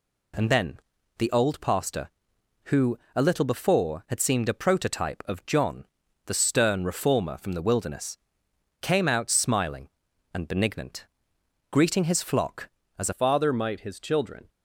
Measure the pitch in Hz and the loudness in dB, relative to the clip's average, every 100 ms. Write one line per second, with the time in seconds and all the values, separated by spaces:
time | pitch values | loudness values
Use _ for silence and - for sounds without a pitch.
0 | _ _ _ - 110 127 85 64 _ _ | _ _ _ -4 2 2 0 -8 _ _
1 | _ - 113 120 135 151 - 98 - - | _ -4 0 2 2 0 0 0 0 -8
2 | 69 _ _ _ _ _ - 139 127 113 | -10 _ _ _ _ _ 0 2 2 0
3 | _ - 147 170 135 123 - 160 82 78 | _ 0 0 2 -2 0 2 2 2 -6
4 | _ - - 127 113 - - 190 - - | _ -4 0 2 0 0 0 2 0 -4
5 | 80 - - 90 - 147 120 64 - _ | -6 -6 -8 -8 -2 0 0 -6 -18 _
6 | _ _ - - - - 113 98 90 - | _ _ -6 -2 0 4 4 2 -2 0
7 | 143 131 85 65 101 87 87 120 82 69 | 2 2 0 -6 -6 -2 2 2 0 -8
8 | - - _ _ _ _ _ _ - 190 | -12 -14 _ _ _ _ _ _ 0 2
9 | 170 117 117 - - 107 82 69 73 _ | 2 0 0 0 2 0 0 -6 -16 _
10 | _ _ _ 92 80 90 110 - 65 - | _ _ _ -8 -2 0 0 -2 -12 -14
11 | - _ _ _ _ _ _ 135 170 196 | -20 _ _ _ _ _ _ 2 4 2
12 | 165 180 - 123 82 - - _ _ - | 0 -2 0 0 0 -8 -18 _ _ -8
13 | 98 - 127 143 151 120 110 101 104 92 | -6 0 2 2 2 0 -4 -6 -10 -12
14 | - 151 113 - - _ | -2 -2 -2 -10 -20 _